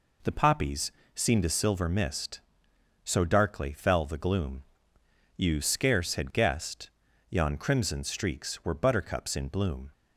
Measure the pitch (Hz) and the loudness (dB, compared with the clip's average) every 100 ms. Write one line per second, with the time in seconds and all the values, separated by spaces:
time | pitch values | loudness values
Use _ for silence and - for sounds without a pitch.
0 | _ _ - - 147 151 73 69 - _ | _ _ -6 2 4 4 -2 -2 -6 _
1 | _ - - 113 82 - 107 95 85 95 | _ -4 2 2 2 2 0 0 0 0
2 | 80 - - - _ _ _ _ _ _ | -2 -4 -10 -12 _ _ _ _ _ _
3 | - 104 85 101 104 - 71 71 98 87 | -2 2 4 4 4 0 -8 0 2 2
4 | 73 76 90 95 69 67 - _ _ _ | 2 -2 0 0 -2 -8 -14 _ _ _
5 | _ _ _ - 87 76 - - 135 107 | _ _ _ -2 0 2 0 0 2 2
6 | 85 - 69 - 107 76 - - - _ | 0 -4 -4 2 2 0 -8 -12 -18 _
7 | _ _ _ 90 76 73 - 135 104 71 | _ _ _ 0 0 0 0 0 0 -4
8 | 71 - 98 67 - - 87 76 131 113 | -6 -4 -4 -4 -10 -8 -4 0 2 2
9 | - - - - 69 95 98 65 67 _ | -2 -6 -4 -4 -4 -2 -2 -2 -10 _
10 | _ | _